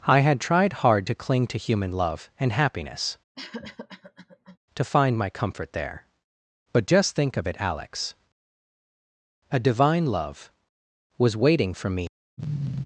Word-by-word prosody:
I 135 +1 +7
had 145 -4 +3
tried 180 - +2
hard 100 -3 +4
to 120 - -1
cling 125 -3 0
to 115 - -6
human 105 -5 -2
love 85 -4 -4
and 130 -2 0
happiness, 105 - -1 1.6
to 140 - -1
find 135 -3 +3
my 100 -4 -1
comfort - - -6
there, - - -7 0.7
but - - +2
just 185 +2 +4
think 140 -4 0
of - - -3
it, - - -5
Alex - - -4 1.4
a 135 - +1
Divine 140 +7 +3
Love 125 - -5 0.7
was 120 -3 +3
waiting 130 - +3
for 100 - -5
me... 90 -2 -4
125 Hz, 135 wpm, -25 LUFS, 100-145 Hz, 1.6 s, I